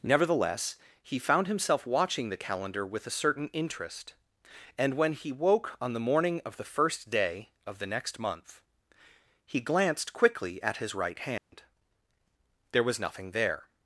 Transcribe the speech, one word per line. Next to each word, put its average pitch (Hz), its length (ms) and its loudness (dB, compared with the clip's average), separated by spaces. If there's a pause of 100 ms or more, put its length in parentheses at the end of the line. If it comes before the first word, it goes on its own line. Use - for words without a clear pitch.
Nevertheless, 131 720 2 (240)
he - 180 -6
found 170 280 4
himself 180 380 0
watching 131 440 0
the 95 80 -4
calendar 98 480 -4
with 104 220 -6
a 120 40 -6
certain 147 420 0
interest, - 600 -6 (640)
and 135 180 2
when 156 180 2
he 147 180 -8
woke 185 480 2
on 123 140 -4
the 117 60 -2
morning 160 460 2
of 113 120 -10
the 104 60 -10
first - 460 0
day 101 400 0 (160)
of 101 140 -10
the 101 80 -4
next 110 320 -4
month 95 420 -6 (920)
he 147 80 0
glanced 156 540 0
quickly 92 500 2
at 107 140 0
his 107 180 -6
right 95 240 -2
hand. - 440 -8 (1080)
There 123 120 4
was 117 180 0
nothing 95 300 -6
there. 90 320 -2 (220)